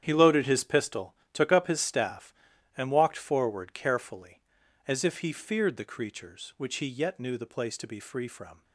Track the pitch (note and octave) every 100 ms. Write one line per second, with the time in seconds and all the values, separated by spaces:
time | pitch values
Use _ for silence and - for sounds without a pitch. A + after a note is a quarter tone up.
0 | - D#3 E3 D3+ C3 C3 - D3 - A2
1 | F#2+ _ _ - D3+ F3+ F3 D#3+ - C3
2 | G2+ E2+ - _ _ _ _ - C3 C#3+
3 | D#3+ - - C#3+ A#2+ G2+ F2+ - C#3+ B2
4 | - G2 F2 _ _ _ _ _ - C3
5 | F3 - E3 D3 - A3 G3+ B2 G#2 -
6 | A2 - E2+ E2 - _ C3 - C#3+ B2
7 | E3 - B2+ B2 A#2 - A#2 - A#2 G#2+
8 | - C3 B2 - F2+ - _